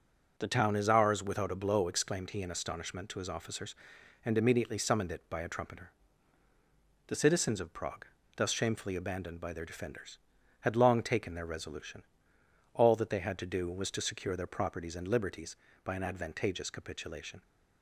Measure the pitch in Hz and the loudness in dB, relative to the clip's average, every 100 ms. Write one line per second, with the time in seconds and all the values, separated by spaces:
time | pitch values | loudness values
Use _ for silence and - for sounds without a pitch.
0 | _ _ _ _ 104 123 107 104 104 113 | _ _ _ _ 0 4 4 4 8 8
1 | 104 104 98 98 95 92 98 107 90 - | 8 4 -2 -2 -2 -2 2 2 2 0
2 | - 98 90 104 90 85 - 82 82 92 | -2 -4 -4 -6 -4 -4 -4 -6 -6 -8
3 | 98 101 92 82 - - 90 - - - | -8 -6 -6 -6 -8 -10 -10 -12 -20 -20
4 | - _ 120 110 117 120 113 104 - 110 | -20 _ 2 4 6 4 2 -2 -2 -2
5 | 87 80 _ 82 85 - - - 90 _ | -4 -8 _ -8 -6 -8 -10 -14 -18 _
6 | _ _ _ _ _ _ _ _ _ _ | _ _ _ _ _ _ _ _ _ _
7 | - - 147 170 - 104 87 - 71 - | -8 4 4 4 0 -2 -6 -6 -6 -8
8 | - _ _ - 104 - 113 113 101 92 | -18 _ _ -2 -2 2 0 0 -4 -4
9 | 92 92 85 85 85 82 82 - 80 - | -4 -6 -8 -8 -8 -6 -8 -8 -10 -10
10 | - - _ _ _ _ 123 113 123 117 | -16 -20 _ _ _ _ -2 6 6 6
11 | - 113 - 85 85 80 80 76 - - | 2 -2 -2 -8 -6 -8 -8 -10 -12 -16
12 | _ _ _ _ _ _ _ - 117 110 | _ _ _ _ _ _ _ 6 6 6
13 | 110 101 90 95 95 95 87 90 95 - | 2 0 -2 -4 -4 -2 -2 -4 -4 -4
14 | - - - 90 90 - 95 92 82 85 | -6 -4 -4 -4 -4 -2 -2 -2 -8 -6
15 | 90 117 95 80 78 - _ _ - 95 | 0 0 0 -6 -14 -16 _ _ -6 -4
16 | 92 92 80 - 107 90 - - - - | -4 -4 -8 -2 -2 -2 -8 -10 -12 -10
17 | - 78 - - _ _ _ _ | -10 -10 -12 -16 _ _ _ _